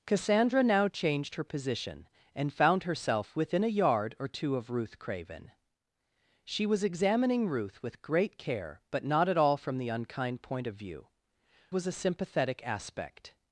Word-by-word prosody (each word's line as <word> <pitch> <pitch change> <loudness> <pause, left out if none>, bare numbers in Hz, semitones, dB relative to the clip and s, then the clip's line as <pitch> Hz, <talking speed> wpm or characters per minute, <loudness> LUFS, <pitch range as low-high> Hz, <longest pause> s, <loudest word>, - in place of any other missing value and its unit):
Cassandra 225 +6 +4
now 200 -4 +6
changed 150 -7 -1
her 155 - -4
position, 135 -7 -5 0.3
and 140 +1 -3
found 160 +5 +5
herself 145 - -2
within 165 +4 +1
a 225 -1 +1
yard 110 - +3
or 135 - -5
two 140 -1 -2
of 125 -2 -5
Ruth 120 -3 -4
Craven. 90 -4 -9 0.9
She 210 - -2
was 210 -1 +2
examining 215 +5 +3
Ruth 110 - -4
with 120 -1 -9
great 175 +7 +1
care, - - -6
but - - -3
not 155 +6 +4
at 185 - +2
all 145 -2 +6
from 140 -2 -5
the 125 -2 -4
unkind 125 +2 -4
point 125 -2 -6
of 110 - -6
view; 100 -4 -13 0.6
was 185 -1 -1
a 185 - -1
sympathetic 175 -9 -1
aspect. 105 -2 -8
150 Hz, 165 wpm, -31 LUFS, 125-190 Hz, 0.9 s, now